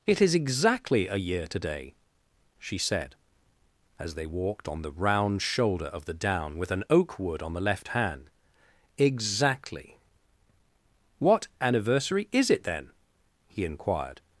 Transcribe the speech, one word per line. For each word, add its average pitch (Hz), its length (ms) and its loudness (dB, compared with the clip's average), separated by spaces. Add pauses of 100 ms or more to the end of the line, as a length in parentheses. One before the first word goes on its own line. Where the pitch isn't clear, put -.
"It 208 140 4
is 185 120 6
exactly 143 720 2
a 101 100 -2
year 87 300 -2
today," 73 480 -6 (600)
she - 200 -8
said, 80 380 -4 (840)
as 82 160 -8
they 80 100 -6
walked 90 420 -4
on 78 140 -6
the 78 100 -8
round 101 500 2
shoulder 95 440 0
of 80 200 -10
the 87 80 -6
down 82 440 -2
with 90 140 -4
an 95 180 -2
oak 170 300 4
wood 87 220 -4
on 82 120 -6
the 87 80 -4
left 98 280 -2
hand. 85 400 -4 (680)
"Exactly!" 127 1000 0 (1200)
"What 196 280 4 (120)
anniversary 127 720 0
is 254 180 2
it, - 140 4
then?" 76 260 -6 (580)
he - 160 -6
inquired. 76 580 -4 (180)